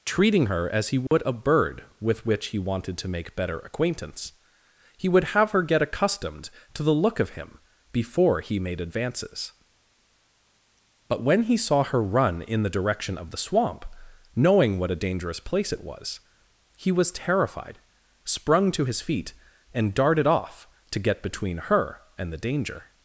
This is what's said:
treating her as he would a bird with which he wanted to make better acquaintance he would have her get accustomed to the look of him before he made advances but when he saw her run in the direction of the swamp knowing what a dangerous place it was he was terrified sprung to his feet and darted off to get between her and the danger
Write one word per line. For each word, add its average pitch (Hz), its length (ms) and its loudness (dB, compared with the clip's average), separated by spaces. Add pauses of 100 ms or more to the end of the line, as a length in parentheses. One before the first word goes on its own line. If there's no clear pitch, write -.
treating 196 420 4
her 87 240 0
as 107 200 0
he 135 100 0
would 131 280 2
a 131 60 0
bird 117 520 0 (160)
with 110 240 0
which 110 220 0
he 107 120 -4
wanted 95 400 -4
to 92 100 -8
make 85 260 -6
better 87 240 -4
acquaintance - 760 -6 (640)
he 185 120 -2
would 175 160 6
have 214 260 2
her 185 120 2
get 156 200 2
accustomed 82 680 -2 (220)
to - 100 -6
the 156 120 4
look 202 240 2
of 101 120 0
him - 280 -16 (340)
before 120 480 2
he 101 180 -4
made 90 220 -4
advances - 720 -6 (1600)
but - 140 -2
when 175 200 4
he 226 140 2
saw 143 280 2
her 120 180 0
run 98 400 0
in 110 200 0
the 101 80 0
direction 98 460 -2
of 82 140 -12
the - 60 -10
swamp - 480 -2 (500)
knowing 135 440 4
what 90 120 0
a 87 140 -2
dangerous 90 360 -4
place - 320 -2
it - 100 -8
was - 380 -12 (560)
he 185 160 0
was 175 180 2
terrified - 680 -2 (460)
sprung 180 460 2
to 151 140 0
his 123 200 -2
feet 107 320 -4 (380)
and 110 220 0
darted 147 320 4
off 143 420 0 (220)
to - 100 -4
get 101 220 0
between 92 360 -4
her 120 440 -2 (160)
and 87 140 -6
the 78 60 -10
danger 117 480 -4 (180)